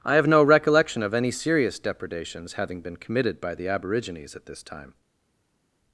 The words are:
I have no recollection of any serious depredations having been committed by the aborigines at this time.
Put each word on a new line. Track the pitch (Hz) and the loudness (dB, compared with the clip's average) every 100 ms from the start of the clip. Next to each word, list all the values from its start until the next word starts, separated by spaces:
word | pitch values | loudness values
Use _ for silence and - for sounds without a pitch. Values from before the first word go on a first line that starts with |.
I | 127 | 2
have | 151 | 2
no | 151 156 | 6 6
recollection | 143 151 - 151 160 120 | 8 6 6 4 2 -2
of | 104 | -2
any | 117 123 | 0 0
serious | 120 151 160 113 - | -2 0 0 0 -2
depredations | 107 90 90 87 82 87 85 | -6 -6 -8 -8 -10 -12 -12
having | - 92 90 | -8 -6 -6
been | 87 85 | -10 -12
committed | - 117 117 87 | -4 -2 -2 -4
by | 87 | -8
the | 82 92 | -6 -4
aborigines | 98 92 113 101 82 71 | -4 -2 -4 -4 -12 -14
at | - - | -18 -16
this | 69 | -18
time. | - 76 69 _ _ _ _ _ _ _ _ _ _ | -16 -16 -18 _ _ _ _ _ _ _ _ _ _